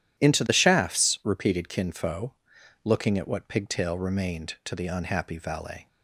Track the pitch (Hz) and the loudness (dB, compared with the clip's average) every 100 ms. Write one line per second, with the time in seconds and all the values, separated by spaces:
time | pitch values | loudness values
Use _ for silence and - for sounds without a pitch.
0 | _ _ 147 143 117 - - 170 90 - | _ _ 4 6 2 4 6 4 2 0
1 | - - 110 95 110 90 87 - 92 - | 0 0 -2 0 0 0 -2 -4 -4 -4
2 | 85 85 120 _ _ - - _ 107 110 | -6 -4 -8 _ _ -20 -20 _ 0 2
3 | 110 98 - 101 _ 107 98 - 87 87 | 2 0 -2 -6 _ -4 -2 -4 -2 -2
4 | 92 98 92 82 80 - - 87 87 90 | -2 -2 -2 -4 -10 -12 -10 -6 -4 -4
5 | 87 92 - 82 - 80 82 - _ _ | -2 -4 -4 -8 -8 -8 -10 -14 _ _